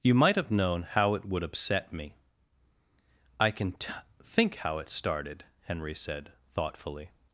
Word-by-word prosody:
You 125 - +7
might 190 +11 +8
have 195 -8 0
known 90 -5 +2
how 100 +3 +3
it 105 0 -4
would 90 -3 -2
upset 85 - 0
me." 75 -3 -9 1.2
"I 110 0 +6
can 100 -4 -4
t - - -5 0.3
think 230 -3 +3
how 80 0 -3
it - - -8
started," - - -3 0.2
Henry 80 -3 -6
said, 75 -1 -3 0.2
thoughtfully. 75 +2 -6
90 Hz, 155 wpm, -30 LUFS, 80-110 Hz, 1.2 s, might